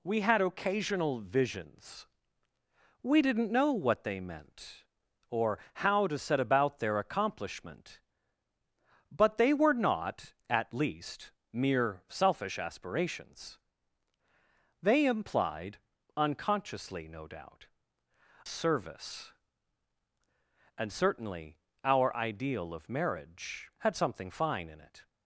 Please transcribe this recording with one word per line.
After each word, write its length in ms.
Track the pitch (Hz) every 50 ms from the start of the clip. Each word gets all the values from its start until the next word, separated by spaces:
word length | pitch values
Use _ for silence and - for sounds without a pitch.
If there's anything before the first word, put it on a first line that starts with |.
| _
We 180 | 170 214 220
had 200 | 190 214 233 208
occasional 760 | 190 180 - - - 196 190 214 185 - 208 185 165 151 131 117
visions. 880 | 104 90 90 135 131 113 - 98 80 73 - - - - - - - _ _ _ _ _ _ _ _ _ _ _ _ _ _ _ _ _ _ _ -
We 180 | 240 294 311
didn't 300 | 269 269 233 220 233 190
know 200 | 220 254 285 302
what 320 | 277 208 143 123 107 - -
they 160 | 110 98 95
meant, 640 | 92 90 85 76 71 - _ - - - - - _ _ _ _ _ _ _ _ _ _
or 300 | 123 113 113 110 101 - - - _
how 320 | - - 196 202 208 208
to 100 | 175 151
set 220 | 139 - - 156 135
about 400 | 127 107 135 139 143 143 - _
their 180 | 117 110 107
accomplishment, 1040 | 104 101 _ - 196 208 214 - - 104 92 - - - 85 - - _ - - - _ _ _ _ _ _ _ _ _ _ _ _ _ _ _ _ _ _ _ _ _ _
but 260 | - 147 208 214 214
they 160 | - 233 269 294
were 220 | 269 311 302 277
not, 580 | 240 208 147 98 80 82 95 - - - - _ _ _ -
at 240 | 120 113 113 _ -
least, 580 | 123 151 120 80 82 - - - - - - _ _ _ _ -
mere 480 | 117 127 135 135 127 120 110 98 90 _
selfish 500 | _ - - 190 190 175 - 101 95 -
aspirations; 1000 | - 87 85 - - - 90 98 143 180 160 - - - - - - - - - _ _ _ _ _ _ _ _ _ _ _ _ _ _ _ _ _ _ _ _ _ _ _ _ _
they 240 | - 190 240 302 302
implied, 720 | 262 240 220 196 - - 123 92 82 76 80 85 101 107 - _ _ _ _ _ _ _
unconsciously 880 | 151 151 147 143 - - - 208 202 202 - - - - - 95 87 80
no 200 | 80 82 80 80
doubt, 400 | 76 - - 67 - - _ - _ _ _ _ _ _ _ _ _ _ _ _ _ - - -
service, 880 | - - - - 165 156 123 90 80 - - - - - - - - _ _ _ _ _ _ _ _ _ _ _ _ _ _ _ _ _ _ _ _ _ _ _ _ _ _ _ _ _ -
and 120 | 113 104
certainly 680 | - - 180 196 - - 117 104 92 85 80 78 - _ _ _ _ _ -
our 300 | 135 139 131 127 127 -
ideal 560 | 117 117 113 107 98 127 139 131 104 85 85
of 160 | 82 80 - -
marriage 840 | 113 139 175 156 95 80 73 80 85 - - - - - - - _ _
had 140 | - 226 -
something 360 | - 175 131 - - 95 92
fine 400 | - - 160 156 131 98 85 80
in 100 | 78 78
it." 240 | 73 - _ - - _ _ _ _